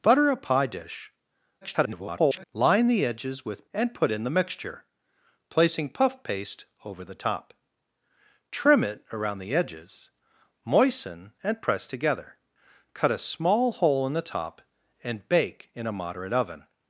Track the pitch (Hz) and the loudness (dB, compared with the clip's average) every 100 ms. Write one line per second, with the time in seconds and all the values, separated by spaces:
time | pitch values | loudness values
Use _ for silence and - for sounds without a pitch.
0 | 220 269 294 269 - 131 135 95 85 - | 6 6 4 0 0 0 0 -4 -12 -16
1 | - _ _ _ _ _ - - 120 90 | -18 _ _ _ _ _ -4 0 0 -2
2 | 92 85 151 - - 104 131 202 240 233 | -8 2 2 2 -8 2 4 4 4 2
3 | 127 113 131 135 - 101 _ 190 240 240 | 0 -4 -8 -8 -10 -10 _ -4 -4 0
4 | 135 107 117 175 180 - 90 - _ _ | 0 0 0 -2 -2 -8 -10 -12 _ _
5 | _ _ _ _ _ - 165 - 147 - | _ _ _ _ _ 2 4 2 -6 0
6 | 262 269 - 98 101 - - _ 104 92 | 0 0 -8 -6 -6 -12 -18 _ -14 -12
7 | 90 95 117 98 _ _ _ _ _ _ | -12 -4 -2 -2 _ _ _ _ _ _
8 | _ _ _ _ _ - 285 285 107 104 | _ _ _ _ _ 0 4 6 4 -4
9 | _ 110 104 98 95 147 151 80 85 - | _ -4 -4 -4 -2 -2 -2 -8 -16 -18
10 | - _ _ _ _ _ 113 156 269 - | -20 _ _ _ _ _ 2 4 4 2
11 | - 85 98 _ 190 220 - 98 - 123 | -6 -10 -16 _ -6 -2 0 -2 -4 -2
12 | 151 107 - _ _ _ _ _ _ - | -2 -2 -8 _ _ _ _ _ _ 0
13 | 143 107 - - 165 214 247 - 165 135 | 0 0 -6 -2 0 2 0 2 2 2
14 | 131 156 - 92 82 - _ _ _ _ | 0 -4 -6 -8 -8 -12 _ _ _ _
15 | 123 110 _ 175 104 - - 120 113 101 | -8 -8 _ 2 2 -8 -18 -8 -6 -4
16 | 87 90 95 123 98 78 _ _ | -6 -8 -2 -2 -2 -8 _ _